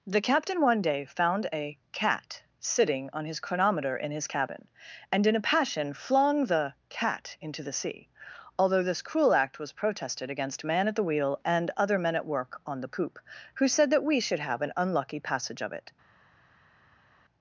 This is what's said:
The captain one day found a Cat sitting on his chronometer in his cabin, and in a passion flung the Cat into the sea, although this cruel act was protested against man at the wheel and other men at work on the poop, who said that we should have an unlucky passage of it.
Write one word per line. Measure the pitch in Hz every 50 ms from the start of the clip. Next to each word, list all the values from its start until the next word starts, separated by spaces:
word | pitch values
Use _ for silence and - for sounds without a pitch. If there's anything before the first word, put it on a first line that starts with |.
| _
The | 202 180 208
captain | 208 - 262 311 311 - 381 359
one | 294 254 233 214
day | 180 160 143 139 143
found | - - - 175 170 180 208 214 - -
a | 151 147 147 151 _ _ _
Cat | - - 214 208 127 - - _ - - _ _ _ _
sitting | - - - - 233 151 139 131 135 135 -
on | 156 151
his | 156 160 -
chronometer | - - 185 180 185 208 196 160 139 135 131
in | - - 147
his | 147 151 143
cabin, | - - 147 135 - - - - _ _ _ - - - - - _
and | - 202 202
in | 214 220
a | 220
passion | 208 - 294 320 277 - - 160 147 143 143
flung | - - - 262 269 277 285 294 294 277
the | 196 175 160 147 135 - _ _
Cat | _ - - 233 220 139 - _ - - _
into | - 156 143 - 139
the | 135 131
sea, | - - 170 - - - _ _ - - - - - - - _
although | - 190 185 190 190 180
this | 180 175 -
cruel | - - - 320 302 247 180
act | 143 135 - - -
was | 151 139 -
protested | - - 214 202 - 151 123 - - 131 127
against | 139 139 135 139 135 - -
man | 156 160 180 196
at | 214 208
the | 220 202
wheel | 165 151 151 143 139 143 - _
and | 170 170 170 170 165 -
other | - 196 196 208 196
men | 175 165 165
at | 160 -
work | 156 151 131 123 _ - - _
on | 151 143 131
the | 127
poop, | 127 - - 170 - _ - _ - - - - - _
who | - 269
said | 262 - 302 302 262
that | 302 277 240
we | 302 302 254
should | 202 - 196 151
have | 151 143 120 120
an | 147 - -
unlucky | - 180 190 180 147 131 - - 143
passage | - - 143 127 - - 117 -
of | 113 101 -
it. | - _ - _ _ _ _ _ _ _ _ _ _ _ _ _ _ _ _ _ _ _ _ _ _ _ _ _ _ _ _ _ _